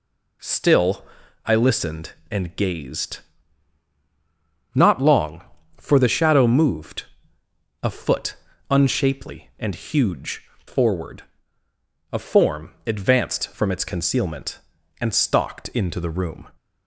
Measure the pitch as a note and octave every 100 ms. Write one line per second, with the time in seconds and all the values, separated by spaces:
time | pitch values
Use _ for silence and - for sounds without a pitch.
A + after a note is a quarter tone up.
0 | _ _ _ _ - - F3 C3+ F2+ G2+
1 | - - - _ - A2+ B2+ B2 D#2+ D#2+
2 | D#2+ - _ G#2 F2 - G2 E2+ C2+ -
3 | - - _ _ _ _ _ _ _ _
4 | _ _ _ _ _ _ _ B2 F3+ F#3
5 | C#3+ B2+ D#2 D#2+ - - _ - - C#3+
6 | B2 - D#3+ D3 A#2+ B2+ D#3 D#2 D#2 -
7 | - - _ _ _ _ _ _ G#2+ -
8 | - - - - _ _ _ C#3 C3+ -
9 | C3+ C3+ - C#2+ - _ G#2+ F2+ - D3+
10 | A2 D2+ - - _ _ - - A#2 F2+
11 | D#2+ - - _ _ _ _ _ _ _
12 | _ A2+ - G2+ A#2+ D2+ D#2+ _ - G#2+
13 | F#2+ B2+ E2+ - - - G2+ F#2 - F2+
14 | - B2+ F2+ D2 - - _ _ _ _
15 | A2+ - - A#2+ C#2+ - - A#2+ F#2 E2+
16 | E2 D#2+ F2 - - _ _ _